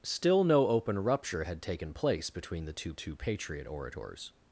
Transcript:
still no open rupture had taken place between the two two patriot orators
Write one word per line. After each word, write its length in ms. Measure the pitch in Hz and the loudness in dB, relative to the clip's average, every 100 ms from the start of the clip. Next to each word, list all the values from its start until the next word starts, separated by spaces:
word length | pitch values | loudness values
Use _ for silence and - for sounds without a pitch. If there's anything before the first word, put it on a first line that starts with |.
still 400 | - - 170 190 | -6 0 4 6
no 240 | 180 147 120 | 8 8 8
open 300 | 117 110 101 | 4 2 0
rupture 460 | 101 139 - 87 | 2 0 0 -4
had 180 | 80 82 | -4 -4
taken 320 | - 85 80 | -4 -4 -6
place 380 | - 147 82 - | -2 0 0 -2
between 340 | 87 - 85 | -10 -6 -6
the 80 | 78 | -6
two 220 | 78 82 | -6 -8
two 240 | 73 - 73 | -8 -10 -6
patriot 500 | - 104 - 76 64 | -4 -4 -6 -10 -8
orators 680 | 73 65 - 52 50 - _ _ | -8 -8 -10 -12 -12 -16 _ _